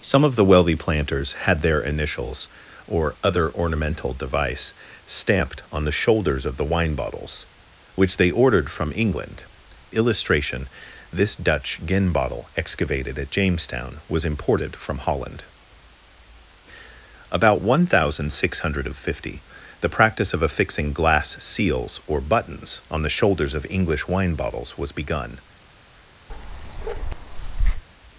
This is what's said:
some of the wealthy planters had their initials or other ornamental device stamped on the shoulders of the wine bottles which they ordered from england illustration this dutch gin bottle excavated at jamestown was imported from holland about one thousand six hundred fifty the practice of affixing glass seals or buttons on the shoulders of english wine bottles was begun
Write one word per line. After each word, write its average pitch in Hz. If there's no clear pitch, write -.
some 139
of 139
the 110
wealthy 90
planters 73
had 85
their 76
initials 73
or 80
other 87
ornamental 78
device 67
stamped -
on 76
the 73
shoulders 82
of 67
the -
wine 85
bottles 50
which 95
they 90
ordered 95
from 73
england 87
illustration 82
this 90
dutch 80
gin 92
bottle 65
excavated 67
at -
jamestown 78
was 80
imported 80
from -
holland 67
about 104
one 135
thousand 76
six -
hundred 71
fifty -
the -
practice 110
of 80
affixing 80
glass 78
seals 69
or 76
buttons -
on 78
the 76
shoulders 82
of 73
english 82
wine 90
bottles 60
was 71
begun 65